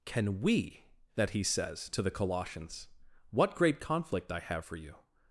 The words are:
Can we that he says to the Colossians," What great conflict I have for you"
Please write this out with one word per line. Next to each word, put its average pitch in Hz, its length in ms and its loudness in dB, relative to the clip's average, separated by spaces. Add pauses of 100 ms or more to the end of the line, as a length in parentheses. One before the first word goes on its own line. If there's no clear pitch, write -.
Can 101 360 0
we 208 400 2 (340)
that 107 160 2
he 104 120 2
says - 460 -2
to - 140 -2
the 95 100 2
Colossians," 90 760 -4 (440)
What 160 240 4
great 160 240 4
conflict 156 520 -2
I 85 80 -2
have 82 260 -4
for 85 140 -10
you" 78 200 -14 (340)